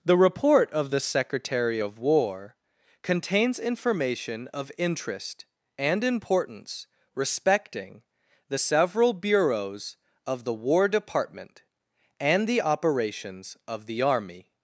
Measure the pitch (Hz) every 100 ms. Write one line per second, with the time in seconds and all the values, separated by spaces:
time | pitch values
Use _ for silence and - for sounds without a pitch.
0 | - 180 185 185 285 285 160 151 139 139
1 | - 139 127 139 - 123 120 113 104 107
2 | 127 156 110 95 101 _ _ _ _ _
3 | - 175 - 202 240 247 233 247 240 196
4 | 131 120 - 113 127 143 135 - 175 160
5 | - 98 - - - _ _ - 143 190
6 | 247 240 - 185 143 107 - - - _
7 | _ - 135 - 190 202 - 110 98 107
8 | _ _ _ _ _ 135 - 151 180 208
9 | 240 190 208 208 160 110 98 101 - -
10 | _ _ - 127 120 110 120 170 196 208
11 | - 143 120 92 95 - _ _ _ _
12 | _ _ 143 180 220 240 156 151 165 135
13 | 110 - 104 95 95 - - 110 107 117
14 | 135 127 95 90 _ _